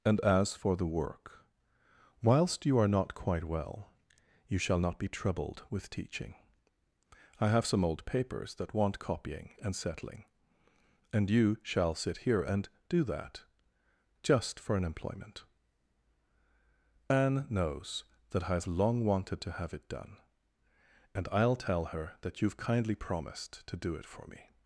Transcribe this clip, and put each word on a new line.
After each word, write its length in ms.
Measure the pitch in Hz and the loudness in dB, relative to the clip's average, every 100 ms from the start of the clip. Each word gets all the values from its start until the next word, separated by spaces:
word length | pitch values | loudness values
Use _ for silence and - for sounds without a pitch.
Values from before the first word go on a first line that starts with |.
"And 160 | - 107 | 4 4
as 340 | 104 95 101 | 6 6 4
for 200 | - 101 | 0 0
the 120 | 90 87 | 2 0
work, 580 | 82 71 - - - _ _ _ _ _ _ - _ | 0 -2 -6 -18 -20 _ _ _ _ _ _ -20 _
whilst 420 | 113 135 180 - | 6 6 4 0
you 120 | 147 127 | 4 6
are 100 | 104 | 6
not 260 | 101 - | 4 2
quite 300 | - - 85 | -4 -2 -2
well 440 | 82 80 - 107 - _ _ _ _ _ _ | 0 -4 -4 -10 -14 _ _ _ _ _ _
you 100 | 92 | -2
shall 240 | - 90 | 2 2
not 180 | 87 85 | 2 -2
be 100 | 95 | -8
troubled 540 | - 101 87 73 - - | -2 -2 -2 -6 -8 -8
with 200 | 98 - | -8 -8
teaching. 440 | - - - - - _ _ _ _ _ _ _ - - _ | -12 -10 -10 -12 -14 _ _ _ _ _ _ _ -20 -20 _
I 100 | 107 | 4
have 180 | 117 - | 4 4
some 160 | 104 | 2
old 200 | 85 78 | 2 0
papers 520 | - 127 127 - - - | -2 -2 -2 -6 -10 -8
that 180 | 92 | -4
want 240 | 107 101 - | 0 0 0
copying 560 | - 92 78 71 - - | -6 -6 -6 -10 -12 -8
and 140 | 104 92 | -6 -4
settling, 480 | 87 76 - - - _ _ _ _ _ _ _ _ | -6 -6 -12 -14 -20 _ _ _ _ _ _ _ _
and 180 | 107 98 | 0 4
you 280 | 113 107 107 | 6 4 2
shall 320 | - - 85 | -2 0 0
sit 240 | 80 - 82 131 | 0 -6 -2 0
here 160 | 107 | 2
and 260 | 71 98 98 _ _ | 2 -2 -2 _ _
do 160 | 175 | 0
that 400 | 123 - - - _ _ _ _ _ _ _ _ | 0 -4 -8 -18 _ _ _ _ _ _ _ _
just 340 | - 131 - - | 2 2 2 -10
for 180 | - 101 | -2 0
an 60 | |
employment. 640 | 87 80 - - - - - _ _ _ _ _ _ _ _ _ _ _ _ _ _ _ _ | 0 -4 -10 -10 -14 -18 -20 _ _ _ _ _ _ _ _ _ _ _ _ _ _ _ _
Anne 360 | 135 135 135 139 | 2 2 0 0
knows 540 | 101 82 69 - - - _ _ | 0 0 -2 -8 -12 -12 _ _
that 180 | 98 87 | -4 0
I've 180 | 90 92 | -2 0
long 380 | 85 107 120 | 0 2 2
wanted 380 | 110 95 92 92 | 2 0 -2 -8
to 80 | 98 | -6
have 240 | - 85 | -8 -10
it 120 | 76 _ | -10 _
done, 320 | 60 - 92 _ _ _ _ _ _ _ _ _ | -12 -12 -20 _ _ _ _ _ _ _ _ _
and 160 | - 87 | -8 0
I'll 260 | 101 120 127 | 2 4 2
tell 280 | - 87 | 0 -2
her 320 | 80 82 78 - | -2 -6 -8 -8
that 180 | 92 - | -10 -2
you've 160 | 107 - | -2 0
kindly 380 | - 120 110 | 0 0 0
promised 760 | 104 - 87 71 - - - - | -4 -4 -4 -4 -12 -14 -16 -12
to 80 | |
do 200 | 90 90 | -6 -4
it 100 | 76 | -6
for 220 | - - - | -10 -16 -16
me." 200 | - - _ | -18 -20 _